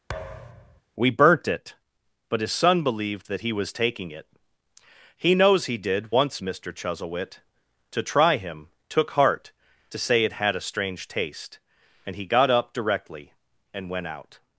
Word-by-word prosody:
We 125 +3 +4
burnt 145 +6 +6
it; - - -4 0.6
but 115 - -1
his 110 - -3
son 175 0 +4
believed 105 -6 -4
that 100 +1 -6
he 115 0 -3
was 100 -5 -4
taking 115 -7 -2
it 80 +1 -15 0.9
he 175 +2 +3
knows 190 -1 +5
he 120 -2 -3
did. 105 +1 -4
Once 140 -5 +1
Mister 95 -1 -8
Chuzzlewit, - - -7 0.5
to - - -2
try - - +4
him, 80 -3 -12 0.2
took 155 - 0
heart 140 -2 +2 0.4
to - - -9
say 115 -2 +3
it - - 0
had 105 -1 0
a - - -5
strange 95 -3 -5
taste; - - -7 0.5
and 95 - -8
he 100 -2 -8
got 130 +7 +4
up 120 -1 +1
directly, 75 - -5 0.4
and 95 -2 -9
went 90 -2 -6
out. - - -13
110 Hz, 160 wpm, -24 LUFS, 95-130 Hz, 0.9 s, burnt